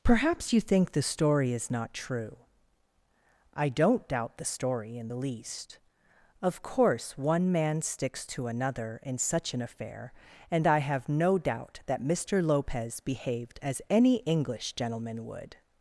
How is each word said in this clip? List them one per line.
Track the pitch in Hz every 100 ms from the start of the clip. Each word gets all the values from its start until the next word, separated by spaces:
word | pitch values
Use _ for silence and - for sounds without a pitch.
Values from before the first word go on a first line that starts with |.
"Perhaps | - 226 302 349 -
you | 226
think | - 190 180
the | 151
story | - - 151 147 127
is | 120 -
not | 120 113
true." | - - 123 107 - _ _ _ _ _ _ _ _ _ _ _
"I | - 147
don't | 123 165 254 -
doubt | 127 117 -
the |
story | - - 131 123 107 120
in | 113
the | 120
least. | 139 117 117 - - - _ _ _ _ _ _
Of | 185 -
course | - - 226 120 - -
one | 139 165 180
man | 175 156 156
sticks | - - 135 - -
to | - 120
another | 117 131 123 113 113
in | - 127
such | - 165 -
an | 123
affair, | 120 - 107 101 117 - - - -
and | 165 160
I | 151
have | 139 139 -
no | 147 175 190
doubt | 143 117 127 - -
that | 131
Mister | 135 175 - 196
Lopez | 160 143 139 127 117 -
behaved | - 131 - 120 120 -
as | 139 131 -
any | 208 254 254 -
English | 165 127 110 -
gentleman | - 117 113 113 113
would." | 113 - - - _ _